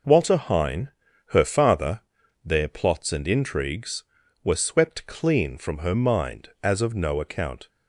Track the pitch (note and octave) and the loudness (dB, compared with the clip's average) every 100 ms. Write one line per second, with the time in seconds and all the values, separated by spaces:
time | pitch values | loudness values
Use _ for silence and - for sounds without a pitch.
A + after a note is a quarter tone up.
0 | C#3 D#3+ E3 F#3 - F2 D2 C#2+ C#3 _ | 6 4 6 0 2 0 0 -4 -8 _
1 | _ _ _ F#2+ D2 - C#3 E2 C#2 F#2+ | _ _ _ 2 4 4 4 4 0 -6
2 | _ _ _ _ E2+ D#2 D2 - F#2+ D#2+ | _ _ _ _ -2 -2 -2 0 0 0
3 | - D2+ D2 A#2+ C3+ D2 C#2 D#2 - - | -4 -4 0 -2 -2 -4 -4 -6 -8 -12
4 | _ _ _ _ - E2 - - D#3+ - | _ _ _ _ -4 -2 0 0 0 -4
5 | - - D#3+ D3 D2 C2 - D#2 F2 G#2+ | -16 -4 0 0 -2 -6 -8 -4 -2 0
6 | B2 G#2+ C2+ G#1+ - _ G2 G2 A#2 A2 | 0 0 -2 -10 -20 _ -2 -2 -2 -2
7 | D#2+ D2 D2 - D#2 B1 - _ | -2 -2 -4 -6 -6 -8 -18 _